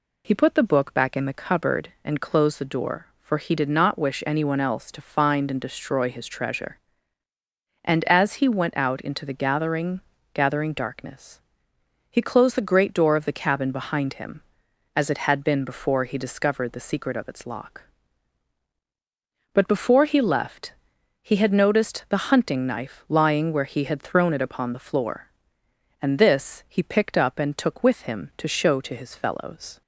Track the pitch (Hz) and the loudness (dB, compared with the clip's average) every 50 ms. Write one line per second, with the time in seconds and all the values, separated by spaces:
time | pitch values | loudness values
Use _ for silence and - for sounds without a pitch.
0 | _ _ _ _ _ - 208 - 302 269 _ 311 247 - 156 143 139 - _ 135 | _ _ _ _ _ 0 2 4 4 4 _ 2 2 4 2 2 2 2 _ 0
1 | 131 131 - 135 135 135 135 - - - 185 165 - 139 131 - - - _ _ | 0 0 -2 -4 -4 -4 -6 -8 -4 -2 -2 0 0 -2 -2 -2 -6 -10 _ _
2 | _ - 151 143 - - - 160 151 151 - - 139 135 - 127 - - - - | _ -6 -4 -4 -4 0 2 4 4 2 0 -4 -8 -6 -6 -6 -4 -4 -6 -8
3 | - _ _ _ _ _ 151 147 - - 165 156 147 139 147 156 175 208 - - | -10 _ _ _ _ _ -4 -4 0 -2 0 0 0 0 2 2 2 2 2 0
4 | 160 139 - - - - 151 156 151 143 139 135 139 131 113 - - - - - | -2 -2 -2 -4 -4 -2 -2 0 0 0 0 0 0 -2 -2 -4 -6 -14 -18 -18
5 | - - - - 147 147 147 143 139 139 135 131 120 131 - - - - 147 135 | -18 -4 0 2 2 4 2 0 -2 -2 -4 -6 -6 -8 -12 -12 -6 -4 -2 -2
6 | 123 127 127 127 113 - - - 123 113 - - - - - _ _ _ _ _ | -2 -2 -4 -8 -14 -14 -8 -8 -6 -6 -6 -8 -10 -10 -12 _ _ _ _ _
7 | _ _ _ _ _ _ _ _ _ _ _ _ _ _ _ _ - 175 165 160 | _ _ _ _ _ _ _ _ _ _ _ _ _ _ _ _ 0 2 2 2
8 | - - 175 180 196 208 - - 285 262 220 196 170 170 - - 139 127 131 135 | 4 4 6 6 6 2 2 0 0 2 2 2 0 0 0 -2 -2 -2 -2 -4
9 | - - 143 - 151 139 131 - 139 135 139 151 160 165 160 160 165 180 185 185 | -6 -8 -8 -6 -8 -8 -6 -2 0 0 0 0 0 -2 -2 -2 -4 -4 -6 -8
10 | _ _ _ _ _ _ _ - 143 139 147 147 151 156 147 - 127 113 - - | _ _ _ _ _ _ _ 0 0 2 2 0 -4 -4 -4 -4 -6 -6 -6 -10
11 | - - 135 - - - - _ _ _ _ _ _ _ _ _ _ _ _ _ | -16 -16 -16 -16 -20 -20 -20 _ _ _ _ _ _ _ _ _ _ _ _ _
12 | _ _ _ 240 - - - 247 247 262 - - 208 - 185 190 196 226 - - | _ _ _ -2 -2 4 4 4 4 4 2 -2 -2 2 4 4 4 2 2 2
13 | 165 156 151 156 151 - - - - 156 139 135 135 131 127 131 - - - 147 | 2 4 2 2 0 -4 -8 -4 -2 -2 0 0 -2 -4 -4 -6 -6 -4 -2 -2
14 | 139 135 - - - - - 156 _ _ _ _ _ _ _ _ _ _ _ 151 | -2 -4 -6 -8 -14 -14 -14 -16 _ _ _ _ _ _ _ _ _ _ _ -2
15 | 147 147 143 - - - 143 139 139 156 147 139 135 127 - - - 147 135 131 | -2 -2 -2 -2 0 0 0 2 2 0 0 0 -2 -4 -8 -4 -2 0 0 0
16 | 127 123 - 131 131 127 - - - 147 139 - 127 120 - - - - - 143 | 0 -2 -4 -6 -6 -8 -6 -2 -2 -2 -2 -2 -6 -6 -6 -10 -6 -6 -6 -4
17 | - 135 123 113 - - - - - 120 120 104 - - _ - _ _ _ _ | -4 -6 -6 -6 -8 -10 -14 -12 -10 -10 -10 -10 -12 -16 _ -20 _ _ _ _
18 | _ _ _ _ _ _ _ _ _ _ _ _ _ _ _ _ _ _ _ _ | _ _ _ _ _ _ _ _ _ _ _ _ _ _ _ _ _ _ _ _
19 | _ _ _ _ _ _ _ _ _ _ _ 202 185 - 208 - - - 247 269 | _ _ _ _ _ _ _ _ _ _ _ 2 2 2 0 -2 4 4 6 6
20 | 302 294 - 285 247 190 143 120 - - - - - - _ _ _ _ _ _ | 6 4 4 2 2 4 2 0 -2 -4 -10 -16 -18 -18 _ _ _ _ _ _
21 | _ _ _ _ _ - 220 190 214 214 196 202 202 202 208 220 220 - - - | _ _ _ _ _ 0 2 2 4 4 4 4 4 4 4 2 0 0 -6 -12
22 | - _ - 190 - - 269 254 240 - 143 131 131 131 113 113 127 - - - | -4 _ -2 -2 2 4 4 4 4 2 -4 -2 -2 -4 -4 -6 -8 -10 -14 -20
23 | _ _ 156 156 156 156 151 147 156 165 156 147 139 - - 151 143 - 156 139 | _ _ 4 4 4 4 4 2 0 0 0 -2 -4 -2 -2 -4 -2 -2 -4 -6
24 | - - - 180 180 170 156 131 131 - - - 127 120 120 143 - - - 139 | -6 0 2 2 4 4 0 -2 -4 -4 -4 -6 -6 -6 -6 -8 -8 -2 -2 -2
25 | 120 107 60 - - _ _ _ _ _ _ _ _ _ _ _ _ _ _ _ | -2 -2 -6 -8 -12 _ _ _ _ _ _ _ _ _ _ _ _ _ _ _
26 | - 139 139 139 - 202 135 139 - - - - _ _ _ - 170 _ - 214 | -2 -2 4 4 6 6 6 2 0 -6 -8 -10 _ _ _ -4 -4 _ 0 0
27 | 208 - - 180 175 - _ - 147 143 147 - - 156 - - - 254 247 - | 0 2 0 2 0 2 _ -2 -4 -4 -4 -2 -4 -4 -4 2 2 2 2 2
28 | - - 113 101 73 - _ - - 156 - - - 175 143 131 - - 131 117 | -6 -8 -8 -8 -8 -12 _ -8 -6 -6 -4 0 2 2 2 2 -2 -8 -12 -12
29 | 131 - - - - 113 73 - - - - - - - - _ _ | -12 -16 -10 -6 -4 -4 -4 -6 -10 -12 -14 -14 -16 -18 -18 _ _